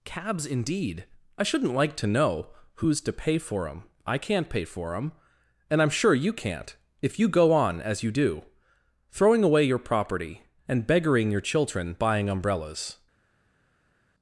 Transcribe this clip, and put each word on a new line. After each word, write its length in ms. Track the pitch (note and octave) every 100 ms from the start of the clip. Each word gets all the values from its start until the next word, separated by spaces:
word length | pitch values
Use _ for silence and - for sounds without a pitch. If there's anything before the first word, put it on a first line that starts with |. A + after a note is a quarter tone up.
Cabs, 420 | - - F#3+ F#3
indeed! 600 | C#3+ B2+ A2+ F#3+ C3 E2+ - - _ -
I 60 |
shouldn't 300 | G#3 D#4 G#3
like 220 | B2+ D3+ -
to 100 | G#2
know 460 | A2+ C#3+ D#2+ - - -
who's 260 | - A2 D3
to 120 | -
pay 240 | - - D#3+
for 300 | - G#2 D#2+
'em; 160 | D2+ - _
I 120 | - B2+
can't 320 | - G3+ D#3+
pay 160 | G#2+
for 300 | D#2+ - E2+
'em; 160 | F2 D3+ - _ _ _ _ _
and 120 | D3+
I'm 80 | D#3
sure 260 | D3+ A3+
you 180 | C3 F3
can't, 420 | A3 G#2+ D#2+ - - _ _
if 180 | C3+ -
you 80 | G#3+
go 240 | F3 E3
on 300 | D#3+ A2 E2+
as 200 | G#2+ G#2
you 100 | A2+
do; 320 | A#2 C3 D2+ - _ _ _ _ _ _
throwing 340 | - G3+ A#3
away 200 | F#3+ D3+
your 140 | C#3+ B2
property, 680 | - A2+ G2+ F#2 E2 E2 _ _ -
and 200 | B2 G#2+
beggaring 440 | F3 D#3+ B2+ G#2+
your 100 | G2+
children 520 | - D#3 C#3 G2 F2
buying 360 | F2 A2+ G#2+ G2+
umbrellas! 720 | F#2+ G2+ F#2 D#2 D#2 - - _ _ _ _ _ _ _ _ _ _ _ _